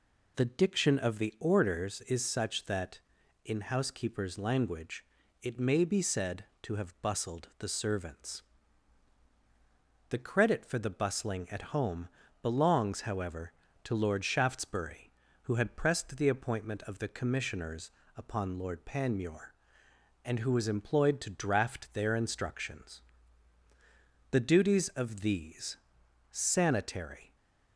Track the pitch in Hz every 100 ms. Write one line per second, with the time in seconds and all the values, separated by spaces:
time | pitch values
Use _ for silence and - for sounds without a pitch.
0 | _ _ _ - 123 - 190 - 151 139
1 | 120 110 107 - 160 196 113 85 98 -
2 | - 127 - - 113 - - 95 90 -
3 | _ _ _ _ - 110 98 127 135 -
4 | 113 - 95 90 101 131 107 82 82 -
5 | _ _ _ _ 123 120 127 151 175 202
6 | 175 - 92 90 - _ - 104 90 -
7 | 107 101 - 85 - _ 101 - 107 104
8 | 85 71 - - _ _ _ _ _ _
9 | _ _ _ _ _ _ _ _ _ _
10 | _ 123 - 190 220 185 - 123 107 90
11 | 101 - 110 92 87 101 - 151 117 85
12 | 87 _ - _ 117 120 165 160 104 98
13 | 113 95 87 80 82 _ _ _ - 113
14 | 107 98 - - 127 - - 98 80 -
15 | - _ _ _ - 120 110 - 156 170
16 | - 131 143 127 - 110 104 104 - 98
17 | 104 - 123 131 127 98 80 80 - _
18 | _ - - 113 98 90 92 85 - 143
19 | 135 101 87 78 - _ _ _ - _
20 | _ _ - 120 123 123 110 104 - 151
21 | 143 139 - 92 98 101 117 - - 104
22 | 107 113 113 - 90 - - 73 - -
23 | _ _ _ _ _ _ _ _ - _
24 | _ _ _ 135 127 170 196 196 170 -
25 | 120 104 104 95 78 - - - _ _
26 | _ _ _ - - - 170 117 - 95
27 | 78 - - _ _ _ _